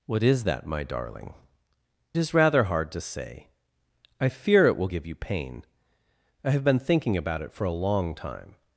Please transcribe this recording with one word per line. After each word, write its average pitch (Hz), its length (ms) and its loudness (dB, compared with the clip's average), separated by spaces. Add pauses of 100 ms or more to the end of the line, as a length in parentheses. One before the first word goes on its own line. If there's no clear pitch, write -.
"What 110 180 -2
is 127 200 4
that, 76 220 -2
my 76 180 -4
darling?" 57 520 -8 (800)
"Is 165 180 -2
rather 156 300 6
hard 80 280 -2
to 87 80 -6
say. - 480 -12 (720)
I 131 80 0
fear 196 380 4
it 107 100 4
will 92 120 -2
give 85 200 -6
you 80 100 -8
pain. 65 500 -8 (800)
I 135 80 -2
have 139 120 0
been 135 160 4
thinking 131 380 2
about 80 240 -4
it - 120 -10
for 107 120 -4
a 90 60 -2
long 90 440 -2
time. 58 400 -12 (220)